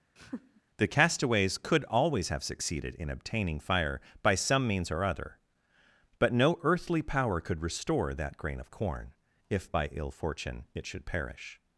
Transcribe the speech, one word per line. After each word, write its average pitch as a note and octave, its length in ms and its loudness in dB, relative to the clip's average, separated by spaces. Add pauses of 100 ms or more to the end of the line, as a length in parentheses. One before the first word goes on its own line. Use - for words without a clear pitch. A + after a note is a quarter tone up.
(800)
The G#2+ 80 4
castaways A#2+ 720 2
could - 260 2
always A#2+ 440 2
have C#2+ 160 -4
succeeded B1+ 520 -6
in D2 140 -6
obtaining D#2+ 500 -2
fire D#2 400 0 (220)
by G2+ 140 6
some C3+ 300 2
means F#2+ 240 0
or E2 140 0
other; - 340 -4 (800)
but A#2+ 140 4
no C3+ 320 4
earthly E3 380 2
power A#2+ 400 0
could E2 180 -2
restore E2+ 540 0
that C#2+ 240 -6
grain C#2+ 200 -4
of - 120 -12
corn, C2 440 -6 (360)
if, G2 240 -2
by D2+ 200 0
ill D2 200 -6
fortune, C2+ 640 -6
it - 100 -8
should - 220 -10
perish! - 520 -6 (180)